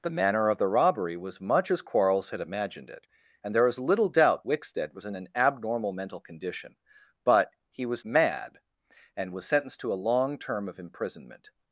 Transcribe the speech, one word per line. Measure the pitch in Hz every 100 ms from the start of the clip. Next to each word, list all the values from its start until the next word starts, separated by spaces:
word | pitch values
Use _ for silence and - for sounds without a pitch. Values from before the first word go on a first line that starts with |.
The | 85
manner | 82 95 107 107
of | 104
the | 98
robbery | 113 170 131 87
was | 85 92 -
much | 95 147 185
as | 180
Quarles | - 110 95 95 92
had | 95
imagined | 82 98 101 - 62
it, | - _ _ _ _
and | 104
there | 110 123
is | 120
little | 135 202 202
doubt | 160 143 87
Wickstead | 110 151 - - 78
was | -
in | 101 95
an | 90
abnormal | 120 131 135 110 117 104
mental | 92 95 92
condition. | - 80 90 - - _ _ _ _ _
But | - 107 - _ _
he | - 123
was | 120
mad, | 110 139 139 67 55 _ _ _ _ _ _ -
and | 92
was | 90 -
sentenced | 147 135 -
to | 120
a |
long | 98 104 123 135 147
term | - 107 101
of | 90
imprisonment. | 87 - 101 82 64 - - _ _